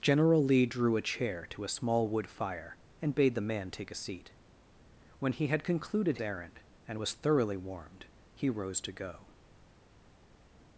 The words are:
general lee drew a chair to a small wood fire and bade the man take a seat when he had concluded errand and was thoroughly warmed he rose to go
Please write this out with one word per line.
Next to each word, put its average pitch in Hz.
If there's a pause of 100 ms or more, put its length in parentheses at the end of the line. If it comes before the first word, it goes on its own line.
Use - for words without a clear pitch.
general 156
lee 131
drew 120
a 107
chair 98
to 104
a 98
small 117
wood 107
fire 87 (260)
and 147
bade 135
the 107
man 104
take 98
a 95
seat - (880)
when 135
he 147
had 151
concluded 175
errand 95 (300)
and 110
was 107
thoroughly 120
warmed 92 (260)
he -
rose 98
to 98
go 92 (1500)